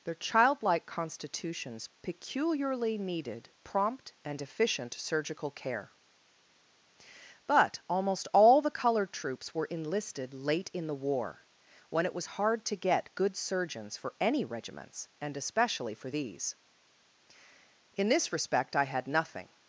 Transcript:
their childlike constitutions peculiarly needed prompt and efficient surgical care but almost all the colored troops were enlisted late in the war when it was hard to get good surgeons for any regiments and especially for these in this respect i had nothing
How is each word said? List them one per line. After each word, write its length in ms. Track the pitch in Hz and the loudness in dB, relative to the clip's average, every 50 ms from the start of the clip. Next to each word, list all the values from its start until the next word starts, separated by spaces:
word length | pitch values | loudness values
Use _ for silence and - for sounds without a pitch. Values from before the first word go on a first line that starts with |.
| _ | _
their 120 | 170 165 | -8 -8
childlike 720 | _ - - - 226 233 262 285 - 220 202 170 165 - | _ -8 2 6 6 6 6 4 2 2 2 2 2 0
constitutions 1000 | - - - 165 160 - - - 147 - - - 165 165 - - 131 113 110 - - _ _ | -4 -6 -6 -4 -6 -6 -10 -10 -8 -8 -6 -6 -6 -6 -6 -8 -10 -10 -10 -12 -14 _ _
peculiarly 960 | - - 175 _ - - - 254 302 339 330 277 277 269 262 247 233 226 220 | -8 -8 -8 _ -12 -8 -4 -2 0 0 0 0 0 -2 -2 0 0 0 0
needed 520 | 208 196 185 180 165 147 120 107 117 - - _ _ _ | -2 -2 -2 -2 -4 -4 -6 -8 -8 -10 -16 _ _ _
prompt 520 | - - 196 196 214 262 262 _ - _ _ _ | -2 0 0 2 2 -2 -4 _ -20 _ _ _
and 160 | 147 147 139 | -8 -6 -6
efficient 540 | 143 - - - 220 - - - 123 120 - | -8 -10 0 0 0 0 0 -4 -6 -10 -10
surgical 560 | - - - 165 156 151 - 156 - - 143 | -10 -6 -2 -2 -2 -2 -4 -8 -6 -6 -8
care 420 | - - - 135 123 107 95 - _ _ _ _ _ _ _ _ _ _ _ _ _ _ _ _ _ _ _ _ _ _ - - - - - - - - _ | -8 -6 -6 -4 -4 -4 -8 -10 _ _ _ _ _ _ _ _ _ _ _ _ _ _ _ _ _ _ _ _ _ _ -20 -20 -20 -20 -20 -20 -20 -14 _
but 320 | - 285 277 185 - - - _ - | 4 6 6 6 6 2 -12 _ -2
almost 380 | 175 190 190 196 190 - - - - | -2 0 2 0 -2 -2 -4 4 8
all 280 | 202 214 226 254 294 | 10 10 10 10 10
the 140 | 277 294 - | 6 2 -2
colored 380 | - - 240 233 220 196 180 - | 2 0 2 2 2 0 -2 -4
troops 420 | - - 139 131 - - - - | -6 -4 -4 -6 -6 -8 -6 -4
were 160 | 165 156 - | -4 -2 -2
enlisted 600 | 175 165 160 151 175 208 214 - - 143 131 127 139 | -4 -6 -4 -2 -2 -4 -4 -6 -8 -8 -8 -8 -8
late 360 | 131 135 147 156 175 190 - - | -6 0 0 0 0 -2 -4 -6
in 140 | 180 165 | -6 -4
the 120 | 156 147 135 | -4 -4 -2
war 480 | 135 139 143 127 110 87 69 - - _ _ _ _ _ - - - _ | 0 0 0 0 0 -4 -6 -12 -20 _ _ _ _ _ -20 -20 -14 _
when 160 | - 160 175 | -2 0 0
it 80 | 185 - | 0 -2
was 220 | 175 170 - - | -6 -8 -8 -4
hard 300 | - 202 220 226 226 - | 0 2 2 0 0 -2
to 100 | - 214 | -6 -6
get 400 | 180 - 185 170 135 - - _ | -2 2 2 2 2 2 -4 _
good 220 | - 190 202 190 | 0 0 0 0
surgeons 580 | - - - 196 185 180 156 - 117 107 104 - | -4 -6 -2 -2 -2 -2 -2 -6 -10 -10 -10 -12
for 220 | - - 127 - _ | -8 -8 -10 -4 _
any 240 | 180 214 285 294 180 | 0 0 0 0 -2
regiments 640 | 113 117 117 - - - 73 69 - - - - - _ _ | -2 -6 -8 -8 -10 -14 -14 -16 -14 -14 -14 -16 -16 _ _
and 160 | 147 147 139 | -8 -8 -6
especially 580 | 143 135 - _ 214 240 226 - - 131 113 107 | -6 -8 -2 _ 0 0 0 0 -4 -4 -6 -8
for 160 | - - 131 | -8 -8 -6
these 480 | 131 151 143 110 85 - - - - _ _ _ _ _ _ _ _ _ _ _ _ _ _ _ - - - - - - - _ _ _ _ _ | -4 -4 -4 -6 -8 -6 -8 -8 -8 _ _ _ _ _ _ _ _ _ _ _ _ _ _ _ -20 -20 -20 -20 -20 -20 -20 _ _ _ _ _
in 160 | _ - 196 214 | _ -2 2 2
this 240 | 269 339 - - | 2 2 2 -2
respect 420 | - 156 - - 147 127 131 - - | -4 -6 -2 0 0 0 0 0 0
i 100 | 147 139 | 0 0
had 220 | 135 139 131 123 | 0 -2 -4 -4
nothing 440 | 135 143 160 156 - - 98 90 - _ _ _ | 0 0 0 0 0 -10 -14 -14 -14 _ _ _